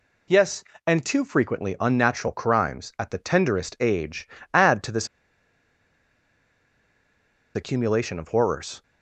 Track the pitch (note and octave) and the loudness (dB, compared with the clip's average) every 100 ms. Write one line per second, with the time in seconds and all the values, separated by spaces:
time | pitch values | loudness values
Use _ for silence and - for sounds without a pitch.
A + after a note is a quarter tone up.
0 | _ _ _ F#3 F#3+ - _ - - E3 | _ _ _ 4 4 -4 _ -6 0 0
1 | - C#4 C4+ C#3 A2+ - G2+ - A#2 B2 | 2 -2 2 0 0 -2 -4 -2 0 4
2 | A#2+ B2 - - A#2 A2+ E2 C2 - - | 2 0 -6 -4 0 2 0 -4 -14 -10
3 | - - - F3+ E3 F#2+ - - A#2+ F#2+ | -8 -8 0 2 2 0 -4 -4 -2 0
4 | D#2 - - - - - F#3+ A2+ - A2 | -4 -12 -18 -20 -2 4 4 2 -2 -6
5 | - _ _ _ _ _ _ _ _ _ | -8 _ _ _ _ _ _ _ _ _
6 | _ _ _ _ _ _ _ _ _ _ | _ _ _ _ _ _ _ _ _ _
7 | _ _ _ _ _ G#2 - B2+ A2+ A2 | _ _ _ _ _ -10 -4 -2 0 0
8 | A#2 F2 D#2+ A2+ A2+ C#2+ - - _ _ | -2 -8 -2 0 0 -2 -8 -18 _ _